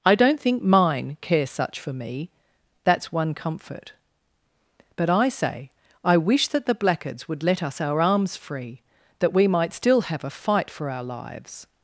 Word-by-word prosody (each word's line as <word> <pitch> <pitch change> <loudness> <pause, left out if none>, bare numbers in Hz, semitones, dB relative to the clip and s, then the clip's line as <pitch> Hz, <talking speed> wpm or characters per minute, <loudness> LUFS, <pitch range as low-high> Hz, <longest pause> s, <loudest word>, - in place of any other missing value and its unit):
I 190 +2 +8
don't 260 +7 +5
think 250 -2 0
mine 170 -7 +3
care 160 -5 +1
such 130 - -5
for 145 - -8
me; 130 +6 -8 0.5
that's 180 -1 +2
one 160 -2 -1
comfort. 165 +4 -9 1.0
But 170 0 0
I 215 +9 +4
say, 135 - -5 0.3
I 175 0 +5
wish 215 - +3
that 290 -3 -2
the 245 - +2
blackguards 175 - -2
would 160 -1 -7
let 180 +1 +1
us 140 0 -5
our 150 +1 -1
arms 190 +2 +2
free, 125 -3 -11 0.4
that 175 0 +1
we 195 +1 +5
might 170 -3 0
still 250 -1 +3
have 155 -8 -6
a 135 - -6
fight 205 +5 -1
for 145 -2 -7
our 125 -1 -7
lives." 125 -1 -12
170 Hz, 175 wpm, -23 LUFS, 145-200 Hz, 1.0 s, I